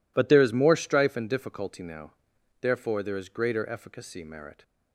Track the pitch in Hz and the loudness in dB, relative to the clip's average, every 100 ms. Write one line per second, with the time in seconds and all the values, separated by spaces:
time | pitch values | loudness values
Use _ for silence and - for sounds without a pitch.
0 | _ - 123 147 127 120 147 160 - 143 | _ 0 6 6 6 4 4 4 2 0
1 | 139 120 110 131 - - 98 - 87 78 | 2 -2 -6 -6 -6 -10 -10 -10 -14 -14
2 | 73 _ _ _ _ _ 123 123 117 104 | -16 _ _ _ _ _ -2 -2 -2 -4
3 | 101 98 92 - 117 110 107 117 92 - | -4 -8 -8 -4 -2 -2 -6 -10 -14 -18
4 | - 92 78 78 73 - _ _ _ | -16 -14 -14 -14 -16 -20 _ _ _